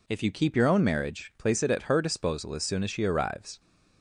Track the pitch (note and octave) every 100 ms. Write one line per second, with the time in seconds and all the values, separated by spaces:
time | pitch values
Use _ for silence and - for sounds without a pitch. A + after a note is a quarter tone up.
0 | _ A2 G#2+ - D#3 B2 B2+ G3 B2+ D2+
1 | C#2+ - - _ A2 B2 C#3+ A#2+ - C#3+
2 | D#3 - F2 D#2 D#2+ D2+ - F#2+ G2 -
3 | G#2 D#2+ A1 G1+ - - _ _ _ _